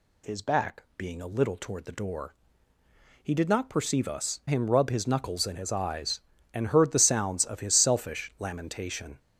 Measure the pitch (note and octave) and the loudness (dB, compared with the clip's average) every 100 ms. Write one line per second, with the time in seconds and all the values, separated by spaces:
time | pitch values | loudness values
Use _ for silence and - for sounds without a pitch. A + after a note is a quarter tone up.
0 | _ _ - G#2 - D3 - - _ - | _ _ -10 -8 0 0 0 -10 _ -10
1 | F#2 E2+ F2+ A2 B2+ F2 - F#2 D#2+ E2+ | -8 -8 -6 0 0 0 -8 -8 -8 -6
2 | G2 E2 C2+ _ _ _ _ _ _ _ | -6 -6 -8 _ _ _ _ _ _ _
3 | _ _ - D3 E3 G#3+ C4 D#3 - C#3 | _ _ -2 0 2 2 2 -2 0 0
4 | A#2 C#2+ - - - C#3 A2+ B2 C3 A#2+ | 0 -4 -6 -6 -2 0 4 4 4 0
5 | B2 C3 - F2+ G#2 F2 F#2+ G2+ F#2 D#2+ | 0 -2 -2 -4 -4 -4 -4 -2 -2 -4
6 | D2 - _ _ _ A#2 A2+ D#3 D#3 C#3+ | -6 -8 _ _ _ -4 4 6 6 6
7 | - A#2+ G2 F#2 - G#2 G2+ - C3+ B2 | 4 4 0 0 -2 -2 2 4 6 4
8 | - D#2+ - _ F#2+ F2 E2+ - F#2+ - | 0 -10 -10 _ -8 -6 -8 -8 -6 -8
9 | E2+ C#2 _ | -10 -16 _